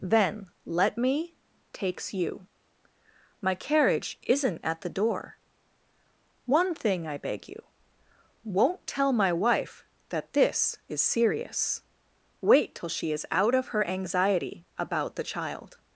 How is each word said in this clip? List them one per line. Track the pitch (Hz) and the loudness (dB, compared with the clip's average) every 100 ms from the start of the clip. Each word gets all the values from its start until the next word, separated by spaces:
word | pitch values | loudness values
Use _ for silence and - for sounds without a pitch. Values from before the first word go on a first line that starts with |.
Then | 185 220 180 - 185 _ | 4 2 2 -2 -14 _
let | - 170 208 214 | -6 0 0 2
me | 254 285 339 _ _ _ _ | 0 0 -4 _ _ _ _
takes | - 185 185 - | -6 -4 -4 -6
you. | 190 170 - 185 _ _ _ _ _ _ _ _ _ | -2 -2 -4 -14 _ _ _ _ _ _ _ _ _
My | 190 | -4
carriage | 180 - 311 247 160 - - | -2 0 4 4 2 -2 -8
isn't | - 277 277 165 | 0 2 2 -2
at | - 165 | -4 -4
the | 175 | -4
door.' | 160 160 - - - _ _ _ _ _ _ _ _ _ _ | -2 0 -2 -8 -18 _ _ _ _ _ _ _ _ _ _
'One | - 294 370 | 0 2 2
thing | 320 220 180 160 | 0 -2 -2 -4
I | 143 | -6
beg | 135 104 - | -4 -6 -8
you | - _ _ _ _ _ _ _ _ | -16 _ _ _ _ _ _ _ _
won't | 220 180 269 359 - | -4 2 2 0 -8
tell | - 277 | 0 2
my | 240 190 | 4 2
wife | 170 220 175 117 - _ _ _ | 2 2 0 -2 -14 _ _ _
that | 165 - | -6 -2
this | 285 226 - - - _ | 2 2 2 -4 -6 _
is | 147 | -4
serious. | - 226 226 147 - - - - _ _ _ _ _ _ | -2 2 2 0 -4 -6 -6 -6 _ _ _ _ _ _
Wait | 185 269 214 | 6 6 6
till | - 165 | -6 -8
she | - 160 | -4 -4
is | 151 - | -4 -2
out | 175 208 | 2 2
of | 254 - | 2 0
her | 214 | -2
anxiety | - 185 185 185 196 190 135 - _ - | -2 -4 -2 0 2 2 -2 -8 _ -8
about | 175 165 139 | -2 -2 -2
the | - | -4
child. | - 175 160 143 - - _ | -6 -6 -6 -8 -12 -20 _